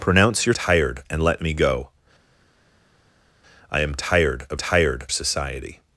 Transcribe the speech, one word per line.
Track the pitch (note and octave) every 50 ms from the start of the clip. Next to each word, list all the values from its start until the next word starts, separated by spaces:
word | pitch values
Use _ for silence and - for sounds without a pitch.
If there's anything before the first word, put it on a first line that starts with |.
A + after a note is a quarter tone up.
Pronounce | - G2 F2+ F#2 G2 A#2 A2 - -
your | A#2+
tired | A#2 - - - F2+ E2+ D2 C2 B1 - - _
and | D#2 D#2
let | D#2+ E2+ - -
me | E2 D#2+
go; | D2+ D#2 D#2 C#2 B1+ B1 C2+ - _ _ _ _ _ _ _ _ _ _ _ _ _ _ _ _ _ _ _ _ _ _ _ _ _ _ _ _ _ _ _ _ - - - _
I | - D2
am | D2+ D2 C#2+
tired | C#2 - - F2+ F2 D#2+ C#2 B1+ B1+ - -
of | D2+
tired | D2 - - G2 F2 E2 C#2+ B1+ B1 - -
society." | - - C#2 - - - C#2+ C#2 C2+ C2 A#1 A1+ - _ _ _ _